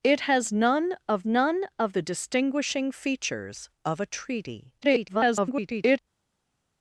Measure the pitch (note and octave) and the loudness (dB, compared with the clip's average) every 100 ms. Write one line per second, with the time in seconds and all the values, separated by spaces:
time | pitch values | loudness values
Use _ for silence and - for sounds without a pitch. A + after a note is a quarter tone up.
0 | C4 C#4+ - C4 A#3 G#3+ A#3+ C#4+ F4 F#4 | 4 2 4 2 2 2 2 2 0 -4
1 | - G#3 G#3+ A#3+ C#4+ F4 G4 - A3+ F#3+ | -2 -2 2 2 2 0 -4 -2 -2 -2
2 | E3+ F3 - B3+ C4+ C#4+ - C#4 C4+ - | -4 -8 -2 0 0 0 -2 -4 -4 -6
3 | C#4 C4 - A2+ G2 G#2 - _ D3+ D#3+ | -6 -4 -6 -6 -10 -14 -20 _ -6 -4
4 | G3+ - - A#3+ D#3+ A2+ - _ C#4+ B3 | -6 -10 -8 -8 -8 -14 -16 _ 2 2
5 | G3+ G3 A#3+ G#3 F3+ C#4 G3 A3+ A#3+ C4+ | 0 2 2 2 0 -2 -4 0 2 2
6 | _ _ _ _ _ _ _ _ | _ _ _ _ _ _ _ _